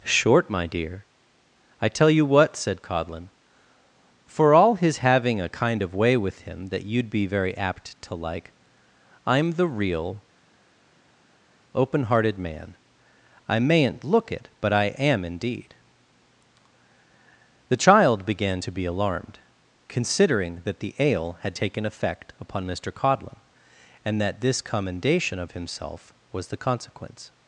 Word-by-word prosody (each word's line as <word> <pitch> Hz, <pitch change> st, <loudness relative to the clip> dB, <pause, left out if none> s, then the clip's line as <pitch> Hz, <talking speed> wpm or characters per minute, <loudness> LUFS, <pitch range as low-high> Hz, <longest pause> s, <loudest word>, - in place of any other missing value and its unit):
'Short, -, -, +4 dB
my 90 Hz, -3 st, -3 dB
dear. 90 Hz, +3 st, -7 dB, 0.8 s
I -, -, +2 dB
tell 155 Hz, 0 st, +4 dB
you 155 Hz, -1 st, +6 dB
what,' 145 Hz, +2 st, +5 dB
said -, -, -4 dB
Codlin, 85 Hz, +2 st, -7 dB, 1.0 s
'for 150 Hz, -1 st, +5 dB
all 230 Hz, +8 st, +8 dB
his 170 Hz, -6 st, +1 dB
having 125 Hz, -4 st, +3 dB
a 85 Hz, -, -4 dB
kind 115 Hz, -3 st, -2 dB
of 95 Hz, -1 st, -6 dB
way 120 Hz, +6 st, +4 dB
with 95 Hz, -5 st, -4 dB
him 95 Hz, +2 st, -13 dB
that 95 Hz, 0 st, -6 dB
you'd 115 Hz, +1 st, -2 dB
be 105 Hz, -3 st, -1 dB
very 95 Hz, -2 st, -2 dB
apt 95 Hz, -2 st, -6 dB
to -, -, -10 dB
like, 85 Hz, -1 st, -9 dB, 0.7 s
I'm 150 Hz, +7 st, +2 dB
the 180 Hz, +1 st, +2 dB
real, 95 Hz, -, -4 dB, 1.5 s
open 135 Hz, +3 st, +1 dB
hearted 110 Hz, -3 st, +1 dB
man. 85 Hz, -4 st, -11 dB, 0.7 s
I 110 Hz, 0 st, +1 dB
mayn't 140 Hz, 0 st, +3 dB
look 230 Hz, 0 st, +1 dB
it, -, -, -9 dB
but 105 Hz, -1 st, 0 dB
I 105 Hz, 0 st, +4 dB
am 135 Hz, -1 st, +1 dB
indeed.' 85 Hz, +8 st, -8 dB, 1.9 s
The 125 Hz, -, +1 dB
child 180 Hz, -, +7 dB
began 95 Hz, -3 st, -2 dB
to 90 Hz, -, -7 dB
be 90 Hz, 0 st, -6 dB
alarmed, 90 Hz, +1 st, -4 dB, 0.5 s
considering 105 Hz, -, +1 dB
that -, -, -6 dB
the -, -, -8 dB
ale 85 Hz, +1 st, 0 dB
had 100 Hz, -3 st, -6 dB
taken 105 Hz, +3 st, -4 dB
effect 105 Hz, 0 st, -6 dB
upon 100 Hz, -3 st, -8 dB
Mister 90 Hz, -1 st, -7 dB
Codlin, 135 Hz, 0 st, -2 dB, 0.6 s
and 105 Hz, 0 st, -2 dB
that 100 Hz, -2 st, -3 dB
this 130 Hz, 0 st, 0 dB
commendation 100 Hz, -, -1 dB
of 90 Hz, -1 st, -9 dB
himself 85 Hz, -2 st, -11 dB, 0.2 s
was 90 Hz, -1 st, -7 dB
the -, -, -9 dB
consequence. 125 Hz, -3 st, -7 dB
105 Hz, 140 wpm, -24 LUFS, 90-130 Hz, 1.9 s, all